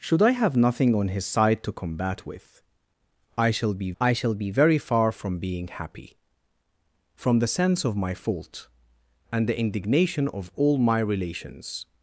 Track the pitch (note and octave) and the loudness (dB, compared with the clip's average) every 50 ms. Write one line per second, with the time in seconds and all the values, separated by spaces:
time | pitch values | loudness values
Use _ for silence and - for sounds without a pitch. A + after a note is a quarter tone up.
0 | - - E3 D#3+ G#3 A#3+ B3+ A#3+ A#3+ F3 C3+ B2 A#2+ B2 A#2+ - C3+ B2 A2+ G#2 | 0 0 2 4 4 4 4 2 0 2 4 4 4 4 4 2 2 4 4 2
1 | G2+ F#2 F#2+ G2 F#2 - - A2+ A2 A2 A2 A2 - - - - - E2 D#2+ D#2+ | 0 0 -2 -4 -6 -2 2 2 4 4 2 0 -2 -10 -8 -6 -8 -6 -6 -4
2 | F#2 F#2+ F#2 - - - F#2 F#2+ _ _ _ _ _ _ _ _ _ _ _ _ | -4 -4 -6 -6 -10 -14 -14 -14 _ _ _ _ _ _ _ _ _ _ _ _
3 | _ _ _ _ _ _ _ - A#2 A#2 A2 - A#2+ G#2+ G2+ F#2 G2 F#2 F2+ _ | _ _ _ _ _ _ _ 0 0 0 0 0 -2 -2 -2 -2 -6 -6 -4 _
4 | B2 B2 B2 - - A2+ A2 G2+ G#2 G2 F#2+ C3 D3 E3 D#3+ D3 - - B2 A2+ | 0 0 2 2 0 -2 -2 -2 -4 -2 2 4 4 4 4 2 0 0 2 2
5 | A2+ A2 A2 - - G2+ F#2 F2 F2 F#2 F2+ F2 F2+ F2 - - D#2+ D#2 - - | 2 2 0 -2 -6 -4 -4 -4 -4 -4 -4 -4 -6 -8 -8 -10 -10 -10 -10 -16
6 | - - _ _ _ _ _ _ _ _ _ _ _ _ _ _ _ _ _ _ | -18 -18 _ _ _ _ _ _ _ _ _ _ _ _ _ _ _ _ _ _
7 | _ _ _ _ - C3 A#2+ A#2 A#2 A#2 - - F3+ F#3 F3+ F3 - B2 G2+ G2+ | _ _ _ _ 0 2 2 4 2 0 0 0 2 2 2 0 0 -2 -2 -2
8 | F#2 F#2 F#2 - - A2+ G2 D#2+ D#2+ _ - - - _ _ _ _ _ _ _ | -2 -2 -4 -4 -4 -4 -4 -4 -6 _ -18 -18 -18 _ _ _ _ _ _ _
9 | _ _ _ _ _ _ - A2+ A2+ G#2+ A#2+ - A#2 G#2+ G2 G#2+ F2+ G#2 B2 D#3+ | _ _ _ _ _ _ -2 -2 0 0 0 -2 -2 -2 -2 -2 -2 2 2 2
10 | F#3 F3 - C#3+ C#3 C#3 - G2+ F#2 F2 _ - C#3+ D3 D3 C3+ B2 A2+ A2+ A2+ | 2 2 0 -2 -4 -2 -4 -6 -10 -10 _ 0 2 2 4 4 4 2 2 2
11 | A2+ G#2 G#2 F#2+ F2+ E2+ E2 - - - B1 C#2 - - - - - _ _ _ | 0 0 0 -2 -2 -6 -6 -10 -12 -14 -16 -14 -14 -14 -14 -14 -14 _ _ _